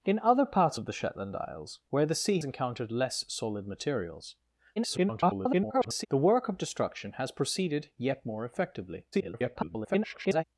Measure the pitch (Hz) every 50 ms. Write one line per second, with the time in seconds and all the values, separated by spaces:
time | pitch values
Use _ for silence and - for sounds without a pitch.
0 | _ 190 196 214 - 226 247 262 277 - - 202 175 156 - 117 104 - 104 -
1 | - 92 - - 98 101 95 - - - 73 80 76 - - - _ _ - 139
2 | 151 156 160 - - - 202 180 151 139 - - 135 123 120 - 120 110 113 120
3 | 131 123 - - - - - - 120 110 104 101 98 101 95 - - 147 143 113
4 | 90 85 78 73 - - - _ _ _ _ _ _ _ _ 214 226 - - -
5 | 180 202 185 - 170 180 202 196 190 156 - 185 202 214 214 269 247 - - -
6 | - _ 143 135 143 185 226 254 - - 190 - 165 - - - 117 92 - -
7 | - 101 - - 131 160 - - 143 - - - 190 170 147 143 - - _ -
8 | 120 131 135 - _ 117 107 107 113 123 - - 180 180 _ - 92 87 85 92
9 | - _ - 202 - - - - 123 123 - - - 87 85 110 110 - 196 202
10 | 214 - - - - 190 - 160 165 _ _